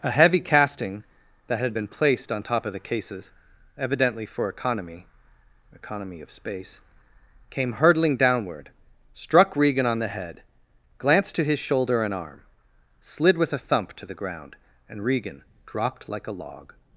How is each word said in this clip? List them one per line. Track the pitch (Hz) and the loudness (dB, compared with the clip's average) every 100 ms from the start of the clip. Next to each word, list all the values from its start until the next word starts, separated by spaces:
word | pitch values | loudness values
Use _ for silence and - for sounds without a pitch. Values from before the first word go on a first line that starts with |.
A | 135 | 0
heavy | 117 170 175 | 6 6 6
casting, | - 147 143 - 104 104 - _ _ _ | 4 4 4 0 -8 -8 -14 _ _ _
that | _ 113 | _ -2
had | 123 | -2
been | 110 104 | -2 -6
placed | - 151 123 - | 0 2 2 -2
on | 107 | -8
top | - 120 107 | -2 -2 -2
of | |
the | 95 | -8
cases, | - 117 - 95 - _ _ - - - | -6 -6 -6 -12 -12 _ _ -20 -20 -8
evidently | 131 131 131 110 107 | -4 0 0 0 -8
for | - 104 | -4 -4
economy | - 127 113 87 85 - _ _ _ _ _ _ | -2 -4 -4 -6 -14 -18 _ _ _ _ _ _
economy | - - 104 95 85 | -20 -10 -8 -8 -12
of | 73 | -16
space, | - 107 95 95 - _ - _ - _ - _ | -12 -10 -10 -12 -20 _ -20 _ -20 _ -20 _
came | - 127 | -4 -4
hurtling | 110 160 160 160 123 | 4 4 6 2 4
downward, | 131 123 98 76 - _ _ _ _ | 4 2 -2 -10 -14 _ _ _ _
struck | - - 165 196 147 | -18 4 6 6 4
Regan | 143 131 123 | 2 4 0
on | 113 | 0
the | 110 | -4
head, | 95 87 - _ _ _ _ _ _ | -6 -10 -12 _ _ _ _ _ _
glanced | 131 175 196 - | 2 4 2 -2
to | |
his | 151 147 | 0 0
shoulder | - 135 127 120 | 0 0 2 0
and | 107 | 0
arm, | 98 80 67 _ _ _ _ _ _ | -4 -6 -14 _ _ _ _ _ _
slid | - - 165 165 | -18 2 4 4
with | 165 | 0
a | 139 | -2
thump | - 127 92 | 0 -2 -2
to | - 92 | -12 -12
the | 95 | -8
ground | 95 85 69 - _ _ _ | -8 -8 -14 -20 _ _ _
and | 113 | -6
Regan | 110 131 101 71 _ _ - | -2 -2 -4 -12 _ _ -8
dropped | 107 120 - - | -2 -2 -4 -10
like | 107 - | -8 -8
a | 95 | -10
log. | 73 69 71 - _ | -10 -14 -18 -20 _